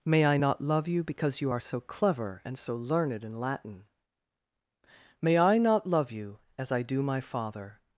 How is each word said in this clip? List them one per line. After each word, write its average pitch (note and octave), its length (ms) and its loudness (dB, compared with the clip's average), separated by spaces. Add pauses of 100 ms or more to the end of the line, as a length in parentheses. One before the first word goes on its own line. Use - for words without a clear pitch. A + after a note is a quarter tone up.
May D#3 220 4
I D3 120 6
not C#3+ 260 2
love D#3 260 0
you F3 160 0
because D3 380 -2
you C#3 100 0
are A#2+ 120 0
so A#2+ 220 -6
clever, A#2+ 640 -2
and B2+ 140 -8
so A#2+ 180 -6
learned B2 480 -2
in A2 140 -8
Latin.'' A2 480 -6 (1400)
May E3 160 4
I G3 220 6
not A3 260 4
love D#3 240 0
you G#2 300 -10 (180)
as C3 140 -6
I B2 100 0
do C3 220 -2
my C3+ 160 -2
father G#2+ 600 -8 (180)